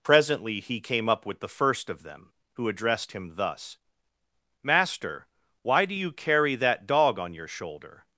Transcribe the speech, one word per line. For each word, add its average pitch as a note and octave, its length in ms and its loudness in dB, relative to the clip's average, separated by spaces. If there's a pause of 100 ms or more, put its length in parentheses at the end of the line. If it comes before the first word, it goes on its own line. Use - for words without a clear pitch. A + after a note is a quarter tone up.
Presently C#3 580 4
he A#2 200 -6
came A2+ 260 -2
up A2+ 180 2
with G2+ 160 -6
the A#2 60 -8
first - 420 0
of D#2+ 140 -10
them, D2+ 300 -18 (200)
who A#2 140 -4
addressed G#2+ 440 -2
him F2+ 240 -10
thus:" F2 400 -6 (880)
Master! C#3 640 0 (340)
why C3+ 240 2
do G3 100 -8
you F#3 200 -6
carry D3+ 420 2
that A#2+ 320 0
dog C#3 320 2
on F2 140 -6
your D#2+ 160 -12
shoulder D2+ 560 -12 (120)